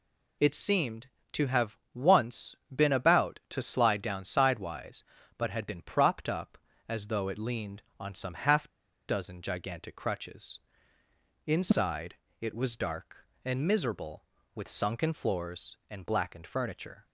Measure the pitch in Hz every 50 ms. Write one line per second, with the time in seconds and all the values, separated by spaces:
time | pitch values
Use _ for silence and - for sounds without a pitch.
0 | _ _ _ _ _ _ _ _ 147 147 - - - - 202 190 147 120 113 113
1 | - - _ _ _ _ - - 147 127 131 127 113 110 - _ _ _ _ 120
2 | 131 170 190 147 113 120 - - - - - _ _ _ 131 127 151 147 139 127
3 | 127 160 180 156 104 87 - - _ _ - 135 127 - - 131 120 113 104 101
4 | 101 110 101 95 95 - - 143 135 131 127 110 98 85 82 69 55 - - -
5 | - _ - - - _ _ - 123 117 104 113 107 - 98 85 - - - 143
6 | 139 165 185 - - - 101 85 90 _ - - _ _ _ _ _ - 117 110
7 | 101 104 113 104 95 95 90 87 110 120 123 117 107 101 98 98 _ _ _ _
8 | 98 98 98 - - 92 87 - - 139 147 151 - - _ _ _ _ _ _
9 | _ - 117 98 92 - 90 90 85 98 92 90 - 98 90 82 - - - -
10 | - 117 104 - - - - - - - - - _ _ _ _ _ _ _ _
11 | _ _ _ _ _ _ _ _ _ - 151 170 156 - - 123 98 87 78 76
12 | 82 95 - _ _ _ _ _ 113 113 - 113 131 123 117 _ 107 85 80 92
13 | - _ - - _ _ _ _ _ 131 127 127 147 175 214 208 156 123 101 -
14 | 85 78 80 - _ _ _ _ _ _ _ 107 101 - - - 107 104 113 -
15 | - 160 160 - - 113 98 87 85 85 87 - - - - _ _ _ 107 98
16 | 87 - 110 98 87 - - 87 82 - - 131 123 110 92 - - - - -
17 | _ _